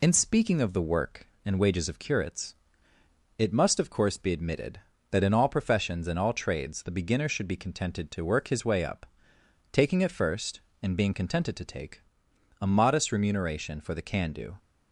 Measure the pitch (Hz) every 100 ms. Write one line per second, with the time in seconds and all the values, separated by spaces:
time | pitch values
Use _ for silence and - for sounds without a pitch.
0 | 160 170 - 220 226 170 113 90 80 82
1 | 65 - - _ 104 95 101 87 82 78
2 | - 135 76 - - _ _ _ _ _
3 | _ _ _ - 107 113 196 - - -
4 | 104 - 98 82 82 76 57 - _ _
5 | _ 98 98 110 143 147 - 110 - 85
6 | 82 85 104 117 - 82 69 76 - 87
7 | 85 123 151 - 90 90 95 - 90 85
8 | 80 - 82 120 - 123 117 98 78 -
9 | - _ _ _ _ _ _ - 143 180
10 | 185 - 85 90 - - _ _ 95 90
11 | 101 95 90 165 - - - - 69 -
12 | _ _ _ _ _ _ 98 98 120 147
13 | - 107 104 101 85 76 - 76 - 78
14 | - 101 85 71 55 92 _ _ _